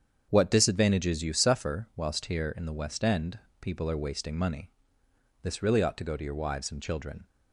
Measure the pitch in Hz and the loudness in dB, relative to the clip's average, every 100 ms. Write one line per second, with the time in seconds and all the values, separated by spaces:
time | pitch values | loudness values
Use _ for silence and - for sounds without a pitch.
0 | _ _ _ 104 90 110 110 95 104 95 | _ _ _ 4 6 6 4 4 4 4
1 | 87 78 80 76 123 127 76 78 113 - | 2 0 -2 2 2 2 0 -4 -8 -4
2 | 78 - - 85 78 - 82 78 73 - | -4 -4 -4 -2 -2 -4 -6 -4 -6 0
3 | 110 92 82 - _ _ - 85 80 78 | 0 2 -2 -8 _ _ -8 -4 -2 -2
4 | 73 71 80 80 90 73 95 _ _ _ | -4 -6 -6 -2 -2 -2 -12 _ _ _
5 | _ _ _ _ 92 - 104 117 87 - | _ _ _ _ -8 -2 2 4 2 0
6 | 80 73 71 73 76 69 - 73 - 80 | -6 -4 -4 -4 -4 -4 -6 -8 -4 -6
7 | 69 71 - _ _ | -6 -12 -18 _ _